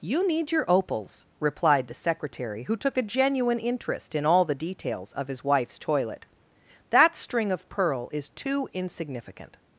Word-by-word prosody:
You 305 - +1
need 325 -2 0
your 320 -1 +2
opals," 180 - 0
replied 150 -2 +3
the - - -12
Secretary, 125 -9 -4
who 220 - -1
took 270 +4 -2
a 255 - +3
genuine 250 +1 +2
interest 240 -8 -4
in 150 -1 -1
all 180 +4 +6
the 150 -3 -1
details 140 - -6
of 140 - -5
his 135 -2 -7
wife's 140 -3 +1
toilet," - - -2 0.6
that 330 +1 +8
string 225 -5 0
of 185 - -4
pearl 145 -11 -1
is 145 -1 -5
too 275 -1 -3
insignificant." 165 -9 -7
175 Hz, 165 wpm, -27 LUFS, -, 0.6 s, that